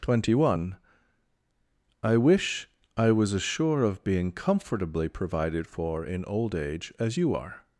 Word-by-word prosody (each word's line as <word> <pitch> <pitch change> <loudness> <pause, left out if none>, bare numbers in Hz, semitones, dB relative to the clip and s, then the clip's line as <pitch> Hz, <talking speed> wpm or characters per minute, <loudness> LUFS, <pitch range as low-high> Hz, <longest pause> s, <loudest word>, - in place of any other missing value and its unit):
Twenty 120 +3 +3
one" 90 +2 -3 1.3
I 110 +1 +4
wish 165 +12 +4 0.3
I 115 0 +5
was 105 -2 +3
as 95 - 0
sure 155 -1 +1
of 100 -3 0
being 90 -3 -1
comfortably 95 - -2
provided 80 -2 -3
for 80 -1 -5
in 90 0 -5
old 105 0 -3
age 75 +1 -6
as 115 +7 -2
you 175 -2 +2
are." - - -7
100 Hz, 145 wpm, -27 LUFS, 85-115 Hz, 1.3 s, I